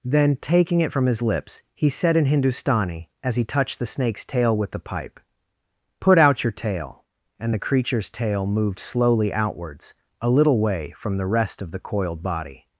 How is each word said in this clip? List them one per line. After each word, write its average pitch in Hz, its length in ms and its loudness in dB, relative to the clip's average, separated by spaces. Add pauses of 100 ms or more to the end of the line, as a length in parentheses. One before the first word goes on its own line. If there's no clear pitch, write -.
Then 143 340 2
taking 170 440 2
it 151 120 -2
from 131 160 0
his 117 140 0
lips, 104 420 -2 (120)
he 147 140 0
said 165 260 0
in 156 120 4
Hindustani, 123 840 0 (120)
as 123 120 -2
he 117 100 0
touched - 340 -2
the 120 80 -4
snake's 120 380 -4
tail 120 320 0
with 104 140 -2
the 92 100 -8
pipe, 76 400 -10 (800)
"Put 185 200 6
out 143 240 4
your 117 80 0
tail," 87 520 -6 (360)
and 113 120 -2
the 110 160 -2
creature's 123 440 0
tail 101 360 -2
moved 104 340 0
slowly 120 520 2
outwards, 85 600 -6 (260)
a 120 80 -2
little 135 320 4
way 87 380 -2
from 98 180 -4
the 95 100 -2
rest 107 360 -2
of 85 100 -8
the 92 80 -8
coiled 87 420 -4
body. 80 460 -6 (120)